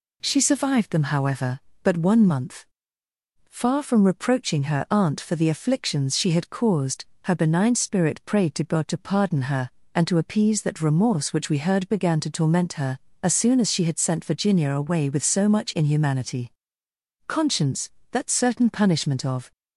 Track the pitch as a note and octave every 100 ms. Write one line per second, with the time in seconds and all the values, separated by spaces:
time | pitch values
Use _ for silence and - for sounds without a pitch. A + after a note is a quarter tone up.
0 | _ _ - C#4+ - C#4+ C#4 C4 F#3+ E3
1 | C#3+ D3 C#3 C3 B2+ C3 - - G3 E3+
2 | F3 A3+ G3 C#3 D#3 - - _ _ _
3 | _ _ _ _ _ - B3 C#4 C#4+ A3+
4 | G3 F3 - B3+ - D#3 C#3 C#3+ - G#3
5 | F3+ - - D#3+ D#3+ D#3 - C4 - D3
6 | C3+ - F#3+ E3 - - A#3 E3 C3+ -
7 | - - - F3 D#3+ E3+ A3 A#3+ - G3
8 | D#3+ - - G#3 E3+ - D3+ D#3+ D3+ E3
9 | - G3 G3+ C#3+ B2+ C3+ B2+ _ - -
10 | E3 E3+ - G#3+ G#3+ G#3+ F3+ - D#3 D#3
11 | A#3 E3+ - D#3 - D3 D#3+ G3 F#3 G#3
12 | F3+ D#3+ D#3 - D#3 F3 F3+ - C3+ C3
13 | - - F3+ - A#3 B3+ G#3+ - E3 D#3+
14 | - D#3+ - D#3 G#3 F#3+ C#3+ C#3 D3 E3+
15 | C#3+ C#3+ - G3 G#3 G#3+ - - D3 D3+
16 | D3 C3 B2 B2+ A#2+ _ _ _ _ _
17 | _ _ - D4+ D#4 - C#3+ - - -
18 | - B3 - - B3 A#3 A#3 - G#3 D#3
19 | - C3 C3+ B2+ - _ _